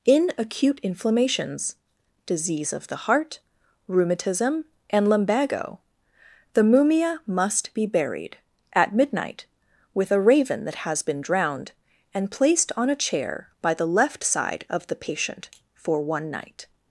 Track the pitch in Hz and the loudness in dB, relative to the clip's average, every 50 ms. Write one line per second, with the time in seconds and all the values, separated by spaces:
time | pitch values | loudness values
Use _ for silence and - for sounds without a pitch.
0 | _ - 269 302 339 359 - - 226 226 - - 285 277 277 - - 190 180 - | _ 6 6 6 4 0 -2 -4 -6 -6 -2 0 2 2 2 0 -4 -6 -6 -2
1 | - 226 220 240 254 262 - - - 139 139 143 - - - _ _ _ _ _ | 0 0 2 2 2 0 0 -4 -6 -8 -8 -8 -8 -8 -10 _ _ _ _ _
2 | _ _ _ _ _ - 180 160 160 180 165 151 151 - 151 147 - - 139 - | _ _ _ _ _ -6 -4 -4 -2 -4 -4 -4 -4 -6 -8 -10 -10 -10 -12 -8
3 | - - 226 294 311 - - - _ _ _ _ _ _ _ _ _ - 185 180 | 0 2 2 2 0 -4 -12 -20 _ _ _ _ _ _ _ _ _ 0 2 2
4 | 180 170 180 175 - 196 185 - 233 262 311 320 311 _ _ _ _ _ - 208 | 2 2 0 -2 -2 -4 -2 0 0 0 -2 -4 -8 _ _ _ _ _ 0 2
5 | 208 208 214 214 202 180 208 247 285 - - - - - - - _ _ _ _ | 4 4 2 2 2 2 2 0 0 -2 -4 -8 -8 -10 -12 -18 _ _ _ _
6 | _ _ _ _ _ - - _ _ _ _ 226 214 220 240 269 285 302 320 320 | _ _ _ _ _ -20 -20 _ _ _ _ 4 6 6 6 6 6 4 4 2
7 | 330 330 330 311 _ 214 185 180 185 202 - - - - _ 220 214 208 214 170 | 0 -2 -4 -8 _ -4 -2 0 0 0 0 -4 -4 -4 _ -4 -2 0 0 0
8 | 143 123 92 73 85 - - _ _ _ _ _ _ _ - - - - 196 226 | 0 0 -4 -8 -10 -12 -16 _ _ _ _ _ _ _ 2 2 2 4 4 0
9 | 285 285 - 180 - - - - - _ _ _ _ _ _ _ _ _ _ 196 | 0 2 0 -6 -6 -8 -12 -18 -20 _ _ _ _ _ _ _ _ _ _ -2
10 | 190 - 202 202 196 220 269 302 269 - 123 - - 147 - - - 170 160 - | 0 2 2 4 6 6 6 6 4 0 -4 -6 -6 -10 -10 -8 -6 -4 -4 -4
11 | - - 143 143 143 - 175 190 175 147 143 127 - - _ _ _ _ _ _ | -2 -4 -4 -4 -2 -2 0 0 0 -2 -4 -6 -10 -14 _ _ _ _ _ _
12 | _ _ _ 196 196 202 - - 269 302 339 320 - - - 226 240 262 285 277 | _ _ _ -4 -4 -4 0 2 2 2 4 2 0 -2 -2 -2 -2 -2 0 -2
13 | - - - 151 123 87 - - - _ _ _ - 170 165 - 165 165 170 202 | -2 -4 -2 -4 -4 -4 -8 -10 -14 _ _ _ -2 -2 0 0 0 2 4 2
14 | 254 294 - - - - - 147 127 92 - - - _ - 175 - - - - | 2 2 0 -6 -4 -2 -2 -2 -2 -4 -6 -8 -8 _ -6 -6 -4 -6 -10 -8
15 | - - - - - - - - - - - _ _ _ _ _ - - 160 151 | -6 -8 -6 -6 -6 -8 -8 -14 -18 -20 -20 _ _ _ _ _ -4 -2 -2 0
16 | 147 151 160 151 156 156 135 87 - - _ - - _ _ _ _ _ | 0 -2 -4 -4 -4 -6 -10 -10 -12 -14 _ -20 -20 _ _ _ _ _